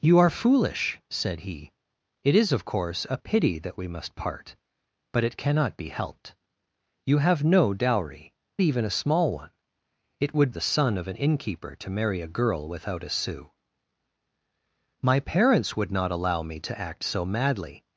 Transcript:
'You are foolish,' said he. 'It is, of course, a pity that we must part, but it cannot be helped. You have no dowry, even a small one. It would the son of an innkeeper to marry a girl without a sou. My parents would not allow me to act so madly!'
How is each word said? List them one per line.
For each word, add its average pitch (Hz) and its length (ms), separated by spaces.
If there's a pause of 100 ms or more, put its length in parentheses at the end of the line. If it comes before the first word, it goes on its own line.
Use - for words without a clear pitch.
'You 170 140
are 175 140
foolish,' - 640 (140)
said 87 300
he. 76 300 (520)
'It 143 100
is, 202 180
of 117 140
course, 87 420
a 131 120
pity 127 400
that 85 180
we 92 100
must 85 280
part, - 400 (560)
but 117 120
it 120 140
cannot 143 400
be 78 120
helped. - 460 (720)
You 143 140
have 151 240
no 151 320
dowry, 98 580 (280)
even 131 220
a 107 80
small 151 400
one. 76 200 (680)
It 143 140
would 143 180
the 87 120
son 127 360
of 87 120
an 92 80
innkeeper 95 640
to 95 100
marry 101 300
a 82 120
girl 87 360
without 85 340
a 73 60
sou. 71 420 (1500)
My 131 180
parents 180 560
would 101 160
not 92 220
allow 87 300
me 80 180
to - 180
act 85 240
so 90 220
madly!' 101 580 (140)